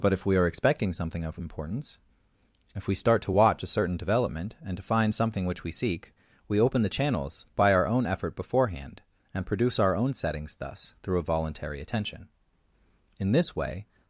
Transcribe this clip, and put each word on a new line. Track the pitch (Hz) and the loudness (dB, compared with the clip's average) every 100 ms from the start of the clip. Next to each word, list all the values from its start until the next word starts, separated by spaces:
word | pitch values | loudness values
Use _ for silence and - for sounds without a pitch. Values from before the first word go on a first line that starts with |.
But | 101 | 2
if | 95 | 2
we | 98 | 2
are | 92 87 | 4 4
expecting | - 131 151 98 | 4 2 2 -2
something | - 82 85 | -2 -4 -4
of | 80 76 | -6 -8
importance, | 85 - 76 117 - - _ _ _ _ _ _ _ | -10 -8 -6 -6 -8 -14 _ _ _ _ _ _ _
if | 101 - | -8 -2
we | |
start | 98 120 117 | 0 4 2
to | - | 4
watch | 95 110 82 | 4 4 4
a | 87 | -2
certain | - 90 87 | 0 0 -2
development | 76 113 110 78 98 - | 0 0 0 -4 -8 -10
and | 165 90 | -8 -8
to | |
find | - 113 110 | -2 0 2
something | 107 113 107 90 | 2 -2 0 -2
which | 90 | -4
we | 85 | -6
seek, | - 123 85 - _ _ _ _ | -2 -2 -4 -8 _ _ _ _
we | 104 | 2
open | 123 123 | 4 2
the | 104 - | 0 0
channels | 143 95 69 - - - | 0 0 -4 -10 -10 2
by | 101 | 6
our | 95 82 | 6 4
own | 127 120 | 2 0
effort | 95 85 - | -2 -4 -6
beforehand | - 127 123 76 69 - _ _ _ | -2 0 0 -2 -12 -16 _ _ _
and | 98 90 | -8 -4
produce | 101 123 - | 0 0 2
our | 98 90 | 2 2
own | 127 | 0
settings | 131 80 76 76 - | -2 -4 -4 -8 -10
thus | 69 - - _ | -10 -10 -12 _
through | - 90 | -2 -2
a | |
voluntary | 78 82 78 73 76 71 | 0 -2 -2 -6 -8 -8
attention. | - 113 104 - - _ _ _ _ _ _ _ _ _ | -4 -4 -4 -10 -20 _ _ _ _ _ _ _ _ _
In | 95 | 2
this | 131 - - | 4 2 -2
way | 71 92 - _ | -4 -6 -14 _